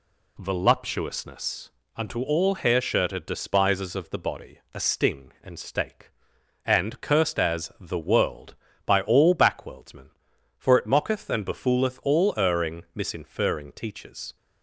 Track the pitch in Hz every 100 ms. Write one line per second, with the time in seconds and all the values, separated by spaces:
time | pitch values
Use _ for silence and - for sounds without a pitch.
0 | _ _ _ - 95 92 101 131 - -
1 | 78 - 69 69 - - - _ _ -
2 | 104 117 127 151 190 190 123 123 - 101
3 | 90 92 - 87 - 98 98 95 95 98
4 | 87 92 85 69 64 67 _ 101 - -
5 | 131 69 67 _ 90 87 - - 76 _
6 | - _ _ _ _ _ - 101 98 113
7 | - 147 156 - 90 85 - - 87 90
8 | 80 117 80 60 - - _ _ - 98
9 | 95 123 165 180 117 - - 67 - 71
10 | 67 _ _ _ _ _ - 127 107 143
11 | - 214 - 117 95 90 127 127 127 127
12 | 139 151 196 110 95 87 82 82 - 98
13 | 95 82 - - 101 80 73 - 113 -
14 | - - - - _ _